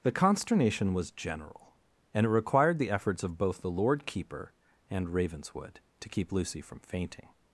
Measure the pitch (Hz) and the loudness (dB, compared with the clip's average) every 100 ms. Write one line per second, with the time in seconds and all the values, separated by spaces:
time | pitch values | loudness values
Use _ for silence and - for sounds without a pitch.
0 | 131 120 190 202 - 220 113 - 98 92 | 0 4 4 4 2 4 4 2 0 0
1 | 87 - 92 78 76 - - _ _ _ | -4 -8 -8 -8 -10 -20 -20 _ _ _
2 | _ 107 110 110 107 135 156 165 113 101 | _ 0 4 4 4 4 4 2 0 0
3 | - 90 92 85 95 - 92 87 113 143 | 0 -2 -4 0 -2 0 -4 0 2 0
4 | - 101 - 71 - _ _ _ _ 95 | -2 -8 -8 -12 -14 _ _ _ _ -6
5 | 87 90 90 78 - - 69 - _ _ | -2 0 -2 -4 -12 -12 -12 -18 _ _
6 | - - 87 95 85 80 - - - 90 | -6 -6 -2 -2 -2 -8 -14 -18 -10 -8
7 | 87 - - _ _ | -6 -10 -20 _ _